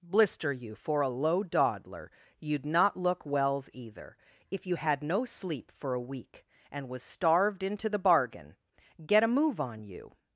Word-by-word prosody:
"Blister 180 -4 +3
you 120 -5 -8
for 150 +4 -1
a 135 - +1
low 155 +9 +1
dawdler, 185 - -1 0.3
you'd 150 -2 -3
not 170 +6 +3
look 180 -2 -1
wells 140 -1 0
either, 115 -4 -14 0.3
if 195 -1 -6
you 180 -1 0
had 150 -3 -1
no 190 +11 0
sleep 185 - -4
for 135 -3 -5
a 125 - -2
week 130 0 -11 0.3
and 140 -2 -7
was 125 -1 -6
starved 185 +4 +2
into 205 +3 -2
the 210 -1 -1
bargain. 130 - +2 0.5
Get 210 +6 +6
a - - +5
move 275 - +2
on 120 -7 -5
you." 100 -3 -14
155 Hz, 175 wpm, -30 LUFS, 135-190 Hz, 0.5 s, Get